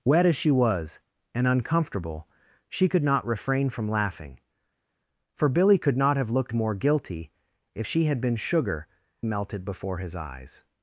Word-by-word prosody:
Wet 160 +7 +5
as 170 -3 +5
she 150 - +3
was, 110 - +2 0.4
and 125 +1 +1
uncomfortable, 120 - -1 0.4
she 185 - +2
could 180 -3 +2
not 140 -1 +2
refrain 135 +4 0
from 115 -3 -4
laughing, 95 -10 -3 1.0
for 150 - +2
Billy 190 +8 +6
could 140 -6 0
not 140 +1 +4
have 135 -5 -1
looked 120 -1 -1
more 110 -2 0
guilty 95 - -1 0.4
if 110 - -5
she 165 +9 +1
had 145 -5 0
been 120 -1 0
sugar 105 - -1 0.4
melted 100 -3 -4
before 95 -2 -5
his 90 -1 -7
eyes. 65 -6 -10
115 Hz, 160 wpm, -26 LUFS, 95-140 Hz, 1.0 s, Billy